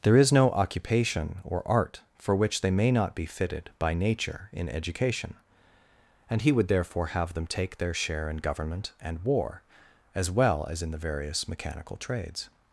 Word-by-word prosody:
There 110 +4 +9
is 140 0 +9
no 135 -2 +9
occupation 95 - 0
or - - -3
art - - +2 0.2
for 100 - +1
which 105 +2 +2
they 95 - +2
may 105 +7 +4
not 115 -7 +2
be 80 - -4
fitted 90 +1 -5
by 80 0 0
nature 100 +1 -1
in 85 +2 -6
education; 85 +10 -2 0.9
and 115 -1 0
he 150 - +6
would 115 -6 +4
therefore 90 -3 +1
have 85 0 -2
them 80 -1 -4
take 90 +2 -3
their 85 -1 -2
share 80 -2 -1
in 80 - -5
government 80 +5 -4
and 80 +2 -8
war, - - 0 0.5
as 90 -2 0
well 95 -9 +4
as 85 +1 -5
in 80 - -5
the 80 - -6
various 75 0 -3
mechanical - - -8
trades." - - -6
90 Hz, 180 wpm, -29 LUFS, 80-105 Hz, 0.9 s, There